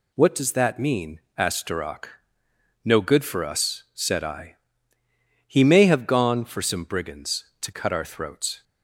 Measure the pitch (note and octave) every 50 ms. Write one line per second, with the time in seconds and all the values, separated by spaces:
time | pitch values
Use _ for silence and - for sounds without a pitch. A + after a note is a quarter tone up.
0 | _ _ _ - D3 F3 E3+ - C#3 - - B2+ B2+ A2+ - - B2 D3+ C3+ G2
1 | E2 D#2 D#2 D#2+ _ _ _ - F#2+ F2 - - - - E2+ E2 D2+ D2+ - -
2 | - - - _ _ _ _ _ _ _ _ _ _ _ _ _ _ - A#2 A2
3 | F#2+ - C#3 D3+ C#3+ - - F#2 D#2+ D2 D2 - - - - - _ _ _ -
4 | - - F#2+ E2+ D#2 D#2 D2 - - E2 _ _ _ _ _ _ _ _ _ _
5 | _ _ _ _ _ _ _ _ _ _ - C3+ C3 C#3 E3 F#3+ G#3 F#3 E3 C3
6 | A#2 - C3 B2+ B2 A#2+ A#2+ A#2+ A#2 - - G2+ - - G#2+ F2+ E2+ _ G2 F2+
7 | E2+ D#2+ D2 D2 C#2+ - - - _ _ _ _ - - - - - - F2+ E2
8 | D#2 - - - D#2+ D2 C#2 _ - - - - _ _ _ _